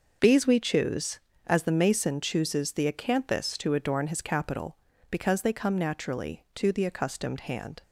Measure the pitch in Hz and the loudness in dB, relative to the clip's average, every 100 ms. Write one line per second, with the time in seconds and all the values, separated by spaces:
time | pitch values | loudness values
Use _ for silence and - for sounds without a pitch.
0 | _ _ 220 269 262 247 - 156 - - | _ _ 6 8 6 4 4 2 2 -4
1 | - - _ _ - 170 165 165 185 214 | -6 -10 _ _ 0 0 2 4 4 4
2 | 165 143 - 165 156 147 143 - 147 - | 0 -2 -2 -2 0 -2 -2 -2 -2 -2
3 | - 254 262 - - - 160 147 143 139 | -2 -2 0 -2 -2 -4 -2 0 0 -2
4 | 151 165 - 151 - - 82 - _ _ | -2 -6 -2 -4 -2 -6 -8 -14 _ _
5 | _ 175 - 190 226 220 202 190 160 151 | _ -2 0 0 0 -2 -2 0 -2 -4
6 | - 123 78 - _ - 196 196 185 - | -6 -6 -6 -10 _ -2 0 0 -4 -2
7 | 135 - 131 127 - 123 - - _ | -6 -4 -6 -6 -6 -8 -8 -14 _